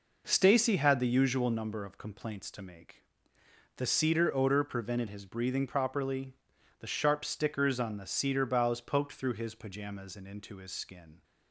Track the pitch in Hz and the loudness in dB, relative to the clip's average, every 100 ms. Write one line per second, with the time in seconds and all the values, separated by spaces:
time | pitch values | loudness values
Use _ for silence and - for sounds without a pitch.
0 | _ _ - - 190 233 233 185 147 139 | _ _ -4 4 6 6 4 4 4 4
1 | 123 127 135 131 123 113 110 101 98 - | 4 4 4 2 0 0 -2 -6 -8 -10
2 | 110 101 113 104 - - 95 85 80 - | -12 -8 -8 -8 -10 -12 -14 -14 -20 -20
3 | _ _ _ _ _ - _ - 127 - | _ _ _ _ _ -20 _ -6 -2 2
4 | 160 160 170 135 135 139 143 123 107 120 | 2 4 2 4 4 4 2 -4 -2 -2
5 | 113 104 98 117 123 131 131 143 131 143 | -2 -6 -8 -2 0 0 0 0 0 -2
6 | 135 135 135 - _ _ _ _ - - | -4 -4 -8 -16 _ _ _ _ -8 0
7 | 151 151 - - 151 147 139 123 113 104 | 2 2 -2 -2 -2 2 2 2 -2 -4
8 | 95 - 139 135 127 123 120 120 - 143 | -6 -2 0 0 2 2 2 0 0 0
9 | 147 - 131 107 113 - 104 95 104 101 | 0 -4 -2 -2 -4 -6 -10 -8 -8 -8
10 | 95 101 95 101 - 98 95 - - 90 | -10 -12 -10 -10 -10 -12 -10 -10 -10 -14
11 | 80 80 _ _ _ | -18 -20 _ _ _